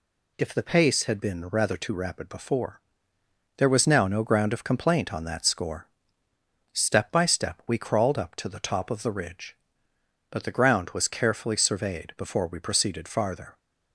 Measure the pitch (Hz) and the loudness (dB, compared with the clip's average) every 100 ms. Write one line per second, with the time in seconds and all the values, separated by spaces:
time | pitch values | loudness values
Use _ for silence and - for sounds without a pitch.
0 | _ _ _ - 139 - - 170 156 - | _ _ _ -4 -2 -2 2 4 4 2
1 | - 104 104 87 90 110 104 92 - 90 | -2 -2 -2 -4 -2 0 0 -2 -4 -4
2 | 92 - - - - 135 110 - _ _ | -4 -8 -14 -14 -4 -2 -2 -10 _ _
3 | _ _ _ _ _ - 135 131 - 147 | _ _ _ _ _ 2 4 6 6 6
4 | 95 104 113 110 107 113 - 127 - 170 | 4 0 4 4 4 -2 -2 0 2 0
5 | 98 80 82 82 - - 85 78 - _ | -2 -6 -6 -2 -2 -2 -4 -6 -12 _
6 | _ _ _ _ _ _ _ - - 107 | _ _ _ _ _ _ _ -4 2 2
7 | - 170 175 - - - - 117 - 110 | 4 2 2 2 0 -6 -4 -4 2 4
8 | 120 143 87 - 101 - - 95 - 110 | 4 2 -4 -8 -10 -8 -4 -4 -4 -4
9 | 123 98 87 87 - _ _ _ _ _ | -4 -4 -8 -12 -16 _ _ _ _ _
10 | _ _ _ 113 - 98 131 107 85 92 | _ _ _ -8 -6 2 4 4 0 -4
11 | - - 117 - 117 107 - 101 104 85 | -4 0 0 0 -4 0 0 0 -4 -6
12 | - - 95 110 85 85 - 101 107 82 | -12 -12 -4 -4 -4 -6 -2 -2 -2 -4
13 | 82 - 101 90 85 _ _ _ _ | -4 -2 -2 -6 -14 _ _ _ _